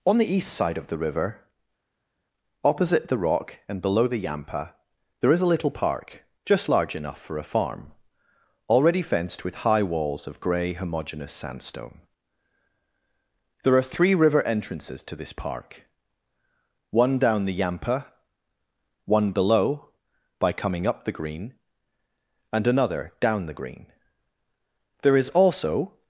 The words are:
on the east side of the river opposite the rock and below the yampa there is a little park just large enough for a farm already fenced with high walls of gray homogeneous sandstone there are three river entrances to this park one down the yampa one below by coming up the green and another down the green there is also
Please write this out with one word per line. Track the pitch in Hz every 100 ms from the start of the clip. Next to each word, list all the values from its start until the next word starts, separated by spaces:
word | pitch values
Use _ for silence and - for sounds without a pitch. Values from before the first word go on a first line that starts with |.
on | - 233
the | 214
east | 190 -
side | - 85 82
of | 73
the | 80
river | 80 76 87 - _ _ _ _ _ _ _ _ _ _ _ _
opposite | 139 151 175 175 -
the | 123
rock | 82 85 - - -
and | 98
below | 98 101 120
the | 120
yampa | 87 73 71 76 73 _ _ _ _ _
there | 123
is | 175
a | 180
little | 165 151
park | - 85 67 - - _ _ -
just | 196 -
large | 120 87 82
enough | 73 69
for | - 78
a |
farm | 76 110 80 50 - - _ _ _ _ _ _ -
already | 123 156 175
fenced | - 90 90 -
with | 92 - 117
high | 110
walls | 95 82 73 73 -
of | 71
gray | 90 87 87
homogeneous | 85 90 82 78 76 71
sandstone | - 69 64 - - 57 - _ _ _ _ _ _ _ _ _ _ _ _ _ _ _ _ 131
there | 127
are |
three | 131 - 185
river | 185 156 143
entrances | 107 110 - 80 - 65
to | - 76
this | 73
park | - 78 64 - - _ _ _ _ _ _ _ _ _ _ _
one | 110 127 131
down | 120 110
the | 98 90
yampa | 90 87 - 135 - _ _ _ _ _ _ _ _ _
one | - 107 104
below | 95 95 110 104 143 - _ _ _ _ _
by | 92
coming | - 101 90 95
up | -
the | - -
green | 78 78 113 - _ _ _ _ _ _ _ _ _
and | 110 110
another | 127 123 80 71 _
down | 117 107 82
the | 69
green | 64 - - _ _ _ _ _ _ _ _ _ _ _
there | 143 135
is | 131
also | 175 190 - 76 87 185 _